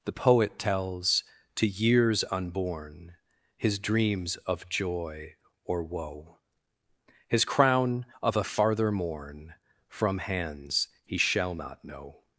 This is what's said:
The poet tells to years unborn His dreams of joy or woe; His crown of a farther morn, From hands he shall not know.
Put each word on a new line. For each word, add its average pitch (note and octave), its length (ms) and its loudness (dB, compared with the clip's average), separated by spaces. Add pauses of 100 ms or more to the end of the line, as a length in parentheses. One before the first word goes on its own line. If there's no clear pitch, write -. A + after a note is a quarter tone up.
The - 80 -2
poet A#2+ 480 4
tells F#2 680 -2 (320)
to A2 120 2
years A2+ 640 4
unborn E2+ 840 -6 (420)
His G#2 200 0
dreams G#2 680 0
of F2+ 240 -2
joy E2 640 -4 (320)
or F2 180 -2
woe; D#2+ 540 -8 (880)
His A2+ 160 4
crown B2+ 640 4 (160)
of A2 160 2
a G2 80 2
farther G#2+ 480 2
morn, D#2 640 -6 (340)
From G2 300 0
hands D2+ 680 -4 (160)
he F2 140 -6
shall F2+ 360 0
not C#2 300 -10
know. C#2+ 380 -14 (160)